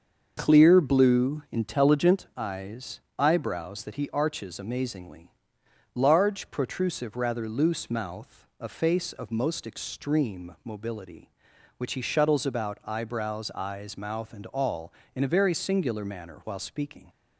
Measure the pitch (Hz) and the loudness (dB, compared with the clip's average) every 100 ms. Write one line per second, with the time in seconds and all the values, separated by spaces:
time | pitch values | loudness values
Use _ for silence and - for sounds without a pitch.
0 | _ _ _ - - 151 160 185 135 135 | _ _ _ -4 6 10 10 8 6 6
1 | 131 123 127 151 - 117 110 147 143 147 | 6 6 2 -2 -4 -4 -2 2 4 6
2 | 175 196 - - 107 95 98 117 - - | 4 4 -2 -8 -6 -6 -8 -12 -12 -16
3 | _ - 143 170 117 87 85 101 - 123 | _ 0 2 2 0 -4 -6 -10 -10 -6
4 | 143 143 151 - 95 85 101 123 127 95 | -4 0 -2 -4 -10 -10 -6 -4 -4 -6
5 | 87 78 82 _ _ _ _ _ _ 123 | -14 -16 -20 _ _ _ _ _ _ 0
6 | 135 160 202 202 - - 127 - 185 - | 4 6 4 -2 -8 -4 -4 -2 -2 -2
7 | 117 123 120 117 110 113 160 165 - 117 | -8 -2 -2 -2 -4 0 0 0 -4 -6
8 | 95 92 135 _ _ _ 117 - 165 180 | -4 -10 -14 _ _ _ -12 -2 0 0
9 | - - 117 113 139 - 113 - - - | -4 -10 -6 -2 -2 -4 -12 -12 -12 -10
10 | 139 156 123 92 90 90 113 104 113 110 | -2 0 0 -4 -12 -14 -12 -8 -8 -8
11 | 92 85 - _ _ _ _ _ 127 131 | -12 -18 -20 _ _ _ _ _ -6 -6
12 | - - 151 147 143 120 107 101 - 110 | -2 2 4 4 2 -2 -4 -6 -6 -6
13 | 113 120 107 107 107 - 98 101 104 - | -4 -4 -4 -6 -8 -6 -6 -6 -10 -10
14 | 104 110 113 104 101 131 135 82 82 _ | -6 -6 -8 -12 -8 -4 -2 -4 -10 _
15 | _ - 135 175 196 165 - 196 143 107 | _ -4 0 2 2 0 0 0 0 -2
16 | 101 95 85 80 - 98 - - 147 - | -6 -8 -12 -12 -10 -8 -8 -6 -8 -10
17 | - _ _ | -20 _ _